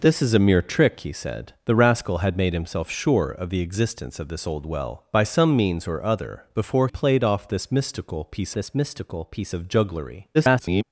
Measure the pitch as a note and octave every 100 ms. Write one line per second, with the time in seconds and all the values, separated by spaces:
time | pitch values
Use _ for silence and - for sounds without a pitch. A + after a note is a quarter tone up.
0 | D#3+ D#3 C3 A2 G2+ F2+ - - C#3+ -
1 | D2 - C#2 A1 A#1+ _ - A2+ A#2+ A#2
2 | - F2 G2 F2+ F#2 E2+ E2 E2+ E2 -
3 | - A#2+ C#2 - F2+ F#2 F2 F#2+ A2+ -
4 | C2 - D2+ E2 F2 D2+ D#2 D2+ B1+ A#1
5 | _ A2 G#2 - E3 C#3 G2 E2+ F2 E2
6 | G#2 A2 A#1 G1+ _ - G#2 C3 C3 -
7 | C#3+ C3 A2+ G2+ - F#2+ - C3 C3+ -
8 | - D#2+ D2+ - F#2 A2 - C#3 C#3+ -
9 | G2 E2+ E2 - G2 F2+ F2 A2+ G2+ E2
10 | C2 D2+ - D#3 C#3+ B2+ - F#3+ -